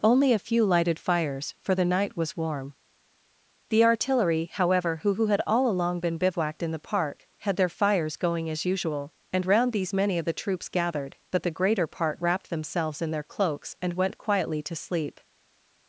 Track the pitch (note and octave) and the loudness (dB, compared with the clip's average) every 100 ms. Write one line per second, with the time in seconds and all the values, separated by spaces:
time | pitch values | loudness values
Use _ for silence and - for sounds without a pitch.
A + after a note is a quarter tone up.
0 | A3 C4 C#4 A3 - A#3 G#3 F3 E3+ E3 | 6 4 4 2 2 2 4 4 2 0
1 | - F3 D#3 C3+ - - - F#3 F3 F3+ | 0 0 0 -4 -8 -8 -2 0 2 2
2 | G3+ - D#3+ - D#3+ C#3+ C#3 - _ _ | -2 -2 -4 -4 -4 -4 -8 -14 _ _
3 | _ _ _ _ _ _ _ A3 A3+ A#3 | _ _ _ _ _ _ _ 4 4 4
4 | - C4 F3 D#3+ E3 - F3 F#3 F3 D#3+ | 0 2 2 2 -2 0 2 4 2 0
5 | G3+ G3 A3 G3+ - A#3 C4 F#3 F3 F3 | -2 0 2 2 2 2 2 2 0 0
6 | E3+ E3 F#3 E3+ D#3 D#3 E3 D#3+ - G3+ | -2 0 0 0 -4 -2 -4 -4 -4 -2
7 | D3+ - _ _ G#3 F#3 F3+ - G3+ G3+ | -2 -6 _ _ -4 0 0 2 0 2
8 | D#3 - F3 E3+ D#3+ D#3 F3+ F#3+ E3 D3 | 0 -2 -2 0 -4 -4 -2 -2 -2 -4
9 | C#3+ _ _ F#3 F3+ G#3 B3+ A3 F#3 F#3+ | -8 _ _ -4 2 2 2 -2 -2 0
10 | G3+ F3 E3 D#3 - F#3 - F3+ F3 D3+ | 0 0 -2 -4 -4 -4 -4 -2 -2 -4
11 | C#3 - _ F3+ F3 D#3 F#3+ G#3+ E3 - | -8 -12 _ -2 -2 0 0 2 -2 -2
12 | D#3+ - F3 F3+ - D#3+ D#3 F3+ D#3+ D3 | -4 0 -2 -2 -4 -6 -4 -2 -4 -4
13 | D#3+ D#3 - - F#3 D3 - - F3+ F3 | -4 -4 -6 -2 0 0 -8 -6 -4 -2
14 | F#3 - - G3+ D#3+ D#3 - D#3+ - F3 | -2 -2 -2 0 0 -4 -6 -10 -4 -4
15 | D3+ - _ _ _ _ _ _ | -4 -8 _ _ _ _ _ _